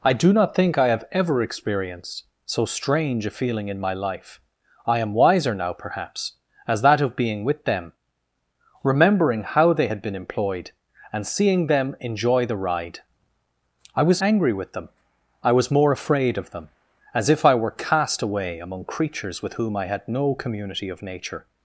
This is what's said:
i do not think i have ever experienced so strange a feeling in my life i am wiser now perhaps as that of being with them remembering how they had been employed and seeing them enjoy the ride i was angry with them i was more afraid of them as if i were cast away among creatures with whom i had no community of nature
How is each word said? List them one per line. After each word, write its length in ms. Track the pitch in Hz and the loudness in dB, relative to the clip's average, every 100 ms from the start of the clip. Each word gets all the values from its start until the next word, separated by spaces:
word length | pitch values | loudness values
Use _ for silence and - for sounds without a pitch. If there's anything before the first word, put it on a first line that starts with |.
i 100 | 135 | 2
do 200 | 123 175 | 4 4
not 220 | 214 190 | 4 2
think 240 | - 185 151 | 2 2 2
i 80 | 123 | 2
have 180 | 113 - | 2 -2
ever 320 | 185 180 131 | -4 0 0
experienced 800 | 110 - 107 101 92 87 - - _ _ | -2 -4 -4 -4 -4 -10 -14 -16 _ _
so 200 | - - | -8 -4
strange 640 | 113 - - 151 151 117 104 | -4 -4 -2 0 0 -2 -4
a 40 | |
feeling 360 | - 127 113 101 | -4 -4 -2 -6
in 120 | 98 | -4
my 140 | 95 | -4
life 480 | 95 98 92 - - _ _ _ _ - | -4 -6 -8 -14 -20 _ _ _ _ -2
i 100 | 117 | 0
am 160 | 110 | 0
wiser 400 | 104 147 190 131 | 4 4 4 0
now 200 | 101 87 | -2 -6
perhaps 640 | 87 - 98 92 - - _ _ _ - | -6 -10 -10 -12 -12 -14 _ _ _ -4
as 140 | 110 | 2
that 200 | 131 147 | 4 4
of 140 | 139 | 2
being 280 | - 117 107 | 0 -2 0
with 220 | 113 147 | -2 -2
them 280 | - 98 85 _ _ _ _ _ _ _ _ _ | -2 -4 -6 _ _ _ _ _ _ _ _ _
remembering 600 | 139 139 175 202 151 110 | 0 4 4 6 2 0
how 300 | 98 156 170 | 0 4 4
they 160 | 160 117 | 4 0
had 140 | 104 | -2
been 140 | 104 | -4
employed 560 | 95 90 - 101 92 85 _ _ _ - | -6 -6 -4 -4 -4 -10 _ _ _ -10
and 160 | 107 98 | -8 -6
seeing 400 | - 202 185 151 | 2 2 4 2
them 300 | 143 131 - | 0 0 -6
enjoy 460 | 120 107 117 127 | -8 -2 2 2
the 100 | 120 | 0
ride 460 | 104 95 87 85 - _ _ _ _ _ _ _ _ - | -2 -2 -4 -6 -14 _ _ _ _ _ _ _ _ -6
i 100 | - | 0
was 200 | 156 180 | 2 4
angry 320 | 196 220 147 | 4 4 2
with 200 | 98 90 | 0 -4
them 160 | - 82 _ _ _ _ _ | -8 -12 _ _ _ _ _
i 120 | 117 | 2
was 180 | 123 120 | 4 4
more 220 | 143 147 | 2 2
afraid 440 | 135 - 143 127 104 | 0 0 0 2 -2
of 140 | 90 | -8
them 200 | 87 78 _ _ _ _ | -14 -14 _ _ _ _
as 140 | 120 110 | -2 2
if 160 | 151 | 4
i 100 | 147 | 4
were 320 | 123 110 - - | 4 0 -6 0
cast 340 | 156 143 - | 0 0 -2
away 380 | 107 101 90 82 | -2 -2 -4 -6
among 280 | 87 92 90 | -10 -10 -10
creatures 540 | - 156 - 98 87 | -4 -4 -4 -8 -6
with 120 | 107 | -8
whom 240 | - 113 101 | -4 -4 -4
i 80 | |
had 180 | 92 101 - | -4 -6 -4
no 260 | 123 139 | -2 -2
community 540 | - 127 104 101 92 95 | -2 -6 -6 -6 -8 -8
of 120 | 87 | -8
nature 460 | 98 90 - 82 _ _ | -10 -10 -10 -12 _ _